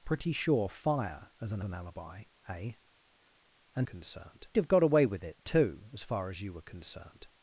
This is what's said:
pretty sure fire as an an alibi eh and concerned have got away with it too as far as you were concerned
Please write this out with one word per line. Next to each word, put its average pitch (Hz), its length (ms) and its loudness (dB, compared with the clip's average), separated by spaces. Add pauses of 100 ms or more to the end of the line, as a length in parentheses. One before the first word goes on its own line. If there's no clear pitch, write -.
pretty 160 260 -2
sure 131 380 2
fire 117 680 -2
as 107 120 -4
an 107 120 -4
an 98 100 -4
alibi 87 520 -10 (240)
eh 95 260 -8 (1000)
and 131 140 0
concerned - 720 -8
have 185 120 2
got 185 140 8
away 151 240 8
with 98 160 -2
it - 220 -12
too 101 480 2
as 139 100 -10
far 95 280 -4
as 90 120 -8
you 98 120 -8
were 80 80 -12
concerned - 680 -14 (140)